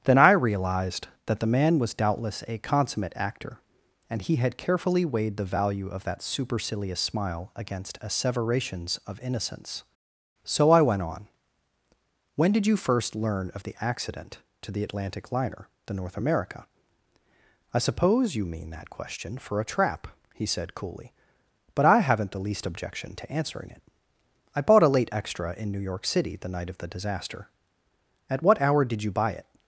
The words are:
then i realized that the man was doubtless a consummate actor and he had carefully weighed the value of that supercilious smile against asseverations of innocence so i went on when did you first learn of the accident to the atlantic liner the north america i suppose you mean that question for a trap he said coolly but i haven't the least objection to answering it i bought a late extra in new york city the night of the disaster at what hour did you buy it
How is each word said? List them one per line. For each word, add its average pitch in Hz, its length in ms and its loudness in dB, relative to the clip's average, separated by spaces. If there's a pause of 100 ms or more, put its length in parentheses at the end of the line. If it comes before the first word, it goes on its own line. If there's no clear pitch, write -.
then 131 140 6
i 156 140 10
realized 92 760 0 (200)
that 110 120 0
the 117 80 0
man 143 300 4
was 120 160 0
doubtless 107 540 0
a 117 100 -6
consummate 123 580 0
actor - 440 -6 (500)
and 113 120 -4
he 156 160 0
had 123 200 0
carefully 180 480 0
weighed 110 320 -2
the 104 80 -2
value 98 420 -2
of 92 160 -8
that - 200 -6
supercilious 104 760 -4
smile 92 560 -4
against - 460 -10
asseverations 117 1040 -2
of 101 160 -10
innocence - 600 -6 (600)
so 147 280 4
i 165 100 10
went 104 220 4
on 85 240 -8 (1080)
when 175 160 4
did 208 140 2
you 214 120 4
first 123 360 0
learn 104 380 -2
of - 100 -12
the - 180 -10
accident - 600 -6 (240)
to - 80 -10
the 101 120 -2
atlantic 98 480 -6
liner 123 360 -4 (180)
the - 80 -6
north 92 240 -6
america 120 480 -2 (1080)
i - 60 0
suppose 190 580 2
you 104 100 -2
mean 82 260 -8
that 78 180 -12
question - 480 -12
for 104 240 -2
a 110 40 -2
trap 156 420 -2 (260)
he 110 140 -4
said - 260 -4
coolly - 400 -10 (640)
but 139 100 4
i 196 140 8
haven't 113 320 2
the 98 80 -6
least 101 260 -4
objection - 520 -8
to - 140 -12
answering - 380 -6
it - 140 -20 (720)
i 143 60 0
bought 214 220 8
a 147 60 8
late 135 220 4
extra 90 440 -4
in 104 160 -6
new 98 80 -4
york 95 280 -4
city 90 300 -2
the - 120 -8
night 87 220 -4
of - 80 -14
the 87 80 -8
disaster 95 600 -8 (840)
at 135 120 -2
what 202 200 6
hour 143 240 4
did 110 180 -2
you 107 80 0
buy 107 220 0
it - 120 -12 (220)